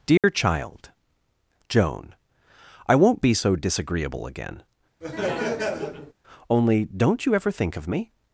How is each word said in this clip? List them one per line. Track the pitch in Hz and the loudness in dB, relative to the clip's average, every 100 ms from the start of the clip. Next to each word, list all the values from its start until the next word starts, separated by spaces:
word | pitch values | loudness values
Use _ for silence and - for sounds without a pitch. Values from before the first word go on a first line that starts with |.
"Dear | - 156 202 | 4 4 4
child! | - 101 80 117 - - _ _ _ _ _ _ _ _ | 2 0 0 -6 -16 -20 _ _ _ _ _ _ _ _
Joan, | 120 85 52 50 - _ _ _ _ - - - | 2 2 -2 -14 -20 _ _ _ _ -20 -14 2
I | 139 | 6
won't | 208 240 | 6 4
be | 127 | 2
so | 110 104 90 | 2 2 0
disagreeable | 92 - 80 85 71 65 60 | 0 -4 -4 -4 -4 -6 -10
again. | 60 50 - _ _ _ _ 160 - 190 - 220 233 214 160 - - - _ _ - _ | -10 -12 -14 _ _ _ _ -14 -6 -6 -4 -4 -4 -6 -6 -10 -12 -20 _ _ -20 _
Only, | 120 117 110 | 0 2 2
don't | 107 95 120 220 | 0 0 0 2
you | - | 0
ever | 208 104 | 0 -2
think | - 90 - | -4 -4 -4
of | 78 | -6
me?" | 107 226 _ _ | -6 -6 _ _